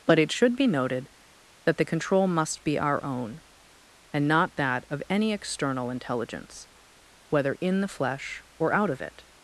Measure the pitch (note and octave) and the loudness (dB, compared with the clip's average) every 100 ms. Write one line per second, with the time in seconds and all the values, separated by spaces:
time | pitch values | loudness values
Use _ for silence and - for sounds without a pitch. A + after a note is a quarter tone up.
0 | - D#3+ D3+ - B3 A#3+ C4+ C#3+ B2+ B2+ | 6 4 4 4 2 4 2 2 0 -2
1 | C#3 - - - - - - D#3+ D#3+ E3 | -6 -20 -20 -20 -20 -2 -2 0 0 0
2 | - F#3+ F#3+ E3+ D#3+ - D#3+ D3 D3 C#3+ | 2 2 4 2 -2 -2 -2 0 0 -2
3 | C#3+ B2+ A#2 D3 - - - - - - | -2 -6 -6 -10 -18 -20 -20 -20 -20 -20
4 | - D3 D3 D#3+ F3+ - C3+ B2+ - C#3+ | -6 -2 2 4 2 0 -2 -2 -4 -8
5 | - G3 A3 G#3 - - C#3+ C3 B2 B2+ | -2 0 0 -2 -8 -4 -2 -2 -4 -6
6 | - A#2+ A#2+ D2+ - - - - - - | -4 -4 -4 -8 -12 -20 -20 -20 -20 -20
7 | - - - D3+ C#3 - F3+ F#3+ G3 - | -20 -20 0 0 0 -2 0 0 -2 -2
8 | B2+ C#3 - - - - D#3+ F#3 G#3 C3 | -4 -4 -8 -14 -16 -2 0 2 0 -2
9 | D2+ - - - | -8 -14 -20 -20